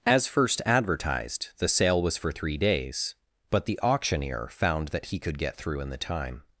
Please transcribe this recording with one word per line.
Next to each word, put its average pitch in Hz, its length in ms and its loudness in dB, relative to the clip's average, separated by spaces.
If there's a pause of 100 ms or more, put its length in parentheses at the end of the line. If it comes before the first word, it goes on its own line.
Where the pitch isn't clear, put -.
As 131 200 6
first - 400 2
advertised 76 840 0 (100)
the 90 80 2
sale 90 340 4
was 85 160 0
for 82 140 -2
three 76 260 -4
days, 73 560 0 (380)
but - 140 2
the 104 180 -2
auctioneer 71 680 0
found 78 400 0
that - 180 -6
he 95 120 -6
could 78 180 -4
get 71 180 -4
through 76 240 -4
in 69 100 -6
the 67 80 -8
time. 67 440 -6 (180)